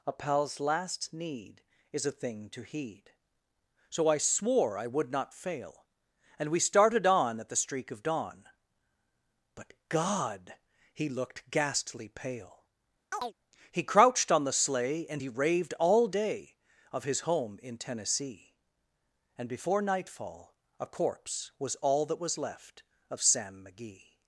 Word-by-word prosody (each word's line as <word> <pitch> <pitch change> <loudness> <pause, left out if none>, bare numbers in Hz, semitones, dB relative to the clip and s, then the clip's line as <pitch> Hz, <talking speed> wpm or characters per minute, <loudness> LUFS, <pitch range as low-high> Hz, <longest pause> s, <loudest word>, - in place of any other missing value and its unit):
A - - -2
pal's 145 -1 -1
last 160 +4 -2
need 155 - -10 0.3
is 145 -1 -2
a - - 0
thing 110 -6 -9
to 120 +3 -12
heed, 135 - -11 0.8
so 160 -1 +1
I 155 -1 +5
swore 235 - +3
I - - -5
would 150 +5 -2
not 135 -3 -3
fail; - - -9 0.5
And 150 0 -3
we 170 +2 +1
started 215 +5 +6
on 155 -12 +4
at 110 - -13
the - - -9
streak 135 -2 -1
of 120 -6 -11
dawn; 160 +4 -4 1.0
but - - -19
God! 160 - -1 0.4
he 155 - -4
looked 125 -1 -8
ghastly 140 -6 0
pale. 125 +1 -11 1.1
He 175 -3 -2
crouched 240 +4 +7
on 155 -4 +5
the 135 - -2
sleigh, 140 +6 +2
and 150 -2 -6
he 135 0 -7
raved 155 +8 0
all 210 +8 +6
day 200 - -3 0.4
of 130 -1 -5
his 135 -2 0
home 145 - -2
in 120 -2 -12
Tennessee; 120 -1 -4 0.8
And 120 0 -8
before 175 +11 -1
nightfall 190 -2 -5 0.2
a - - -6
corpse - - -4
was 135 -5 -3
all 145 +2 +2
that 160 +2 -4
was 170 -2 -2
left - - -10 0.3
of - - -8
Sam 95 0 +4
McGee. 100 -1 -17
145 Hz, 145 wpm, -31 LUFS, 120-170 Hz, 1.1 s, crouched